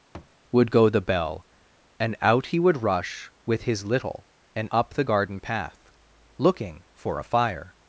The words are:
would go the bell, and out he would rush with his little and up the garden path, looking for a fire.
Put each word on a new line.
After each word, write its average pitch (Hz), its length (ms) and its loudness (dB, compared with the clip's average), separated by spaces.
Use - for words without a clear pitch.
would 123 180 4
go 113 180 6
the 107 140 2
bell, 85 420 -4
and 110 240 -4
out 113 240 4
he 170 140 -2
would 170 240 2
rush 92 460 -4
with 113 180 -2
his 104 220 -4
little - 420 -4
and 110 180 -6
up 117 220 -2
the 143 120 -2
garden 101 360 0
path, - 520 -10
looking 117 460 -2
for 73 260 -6
a - 40 -10
fire. 104 520 -2